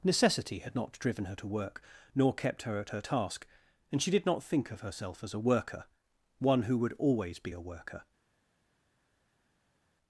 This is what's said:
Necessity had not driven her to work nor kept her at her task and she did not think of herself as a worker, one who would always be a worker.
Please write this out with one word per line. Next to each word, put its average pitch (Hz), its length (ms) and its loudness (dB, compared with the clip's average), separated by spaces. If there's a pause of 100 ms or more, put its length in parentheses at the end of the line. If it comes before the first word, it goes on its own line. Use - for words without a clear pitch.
Necessity 180 560 4
had - 140 -8
not - 240 -2
driven 110 280 0
her 95 100 -6
to 104 120 -8
work 101 360 -4 (320)
nor 135 180 6
kept - 300 -4
her 107 160 -2
at 104 120 -8
her 104 120 -4
task - 480 -4 (440)
and 143 100 0
she 180 100 0
did 202 140 2
not 175 180 0
think 143 260 0
of 101 120 -10
herself 95 420 -8
as 98 100 -8
a 104 60 -4
worker, 120 460 2 (520)
one 131 260 4
who 120 140 2
would 117 200 0
always 107 420 0
be 87 140 -8
a 87 80 -10
worker. 85 460 -12 (2000)